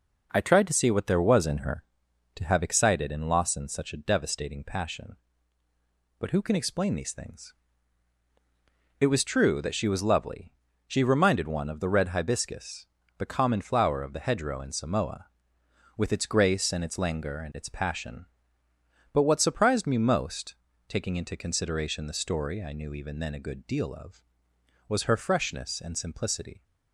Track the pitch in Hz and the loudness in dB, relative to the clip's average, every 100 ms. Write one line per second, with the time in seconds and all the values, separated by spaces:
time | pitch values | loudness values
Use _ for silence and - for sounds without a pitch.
0 | _ _ _ 101 - 185 196 - 127 101 | _ _ _ 0 6 6 6 2 4 4
1 | - 90 90 123 78 73 67 - _ _ | 4 4 6 6 4 -2 -2 -6 _ _
2 | _ _ _ - 85 90 85 - 113 85 | _ _ _ -10 2 2 2 2 4 2
3 | 73 76 78 85 82 76 71 - - 78 | 0 -2 2 2 2 -4 -6 -8 -10 -8
4 | - 98 - - 73 71 - 95 85 - | 0 0 0 -6 -6 -8 -6 -6 -4 -8
5 | - 95 _ _ _ _ _ _ _ _ | -14 -20 _ _ _ _ _ _ _ _
6 | _ _ - 185 - 196 - - 196 85 | _ _ -2 -2 2 0 0 -2 -2 -2
7 | - - - - - _ _ _ _ _ | -4 -10 -12 -14 -20 _ _ _ _ _
8 | _ _ _ _ _ _ _ _ _ _ | _ _ _ _ _ _ _ _ _ _
9 | 139 139 - 262 170 73 73 - 110 95 | 2 2 2 4 4 4 -2 0 0 0
10 | 104 92 - - 87 _ _ _ _ 139 | 4 2 2 -12 -14 _ _ _ _ 2
11 | 127 135 190 117 78 78 73 78 90 98 | 4 4 4 2 -2 -2 -4 -4 2 4
12 | 90 90 85 123 - - - - - _ | 4 0 0 -2 -2 -8 -12 -16 -18 _
13 | _ _ 98 - 127 107 - 123 92 69 | _ _ -6 0 2 2 2 2 2 2
14 | 69 73 131 117 73 67 69 - 76 101 | -6 -6 -4 -2 -2 -6 -6 -8 -2 -2
15 | 80 - - _ _ _ _ _ _ - | -2 -6 -16 _ _ _ _ _ _ -4
16 | 104 104 - 110 95 95 - 90 85 - | 0 0 2 4 6 4 0 -2 -4 -2
17 | 90 80 76 73 78 78 - - 92 85 | -2 -2 -6 -8 -10 -12 -12 -4 -4 -2
18 | - - 90 _ _ _ _ _ _ _ | -10 -14 -18 _ _ _ _ _ _ _
19 | _ 143 143 151 - - 226 254 151 123 | _ 2 4 4 2 4 4 4 2 2
20 | 117 104 65 - - _ _ _ _ 101 | 4 2 0 -10 -14 _ _ _ _ -4
21 | 92 87 85 85 87 - 85 80 76 - | -2 -4 -6 -8 -4 -4 -2 -2 -2 -4
22 | 76 - - 82 71 101 82 76 76 73 | -6 -8 -4 -2 -2 -6 -8 -8 -8 -8
23 | 71 73 80 73 73 67 - 139 80 76 | -8 -6 -6 -6 -8 -10 -6 -4 -4 -6
24 | - - _ _ _ _ _ _ _ 104 | -16 -20 _ _ _ _ _ _ _ -2
25 | - 113 - 185 - 67 - - 82 82 | 2 0 2 0 0 -6 -8 -10 -8 -8
26 | 85 - - - - - _ _ _ | -8 -6 -6 -6 -8 -14 _ _ _